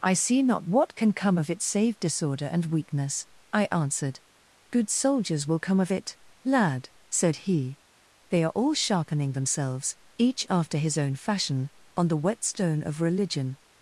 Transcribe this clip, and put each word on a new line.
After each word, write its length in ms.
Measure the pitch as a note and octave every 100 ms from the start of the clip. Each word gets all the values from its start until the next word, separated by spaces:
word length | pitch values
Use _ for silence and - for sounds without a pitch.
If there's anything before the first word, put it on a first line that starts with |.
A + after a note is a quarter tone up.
'I 100 | F#3+
see 300 | F#3 - B3+
not 200 | C4 F3+
what 320 | E3 A3+ D#4
can 180 | - A3
come 240 | F#3+ G3 F3
of 120 | D3+
it 120 | E3+
save 380 | - G3+ A3+ G#3+
disorder 480 | E3+ - D#3 C3+ C#3+
and 200 | F3 E3
weakness,' 600 | D#3+ - C#3+ C#3 - - - _
I 120 | G#3+
answered. 540 | G3 F3 C#3 - C#3 C3 _ _ _ _ _
'Good 180 | A#3+ G#3+
soldiers 560 | - C4+ C#4 F#3+ D#3
will 140 | C#3+ D#3+
come 200 | - F#3+
of 140 | F3+
it, 240 | F#3+ - - - -
lad,' 440 | C4 C4+ F#3 C3 - - _
said 380 | - F3 D3 F#3+
he. 320 | E3+ C3 C#3 _ _ _ _ _
'They 140 | F3
are 80 | D#3+
all 220 | F#3+ C4+
sharpening 580 | D4+ - F#3+ D#3 D3+ C#3
themselves, 640 | C3 C3+ - C3+ C3 - - - -
each 300 | A#3+ - -
after 300 | F#3 D#3+ D3+
his 200 | D#3 D3+
own 180 | C#3 C3+
fashion, 540 | - G3 - C3 C#3 - - -
on 120 | E3+
the 120 | D#3+
whetstone 640 | E3+ A3+ - - F3+ D3+
of 160 | D#3+ D3
religion. 580 | E3 F#3 G3 D3 C3 C3+ _ _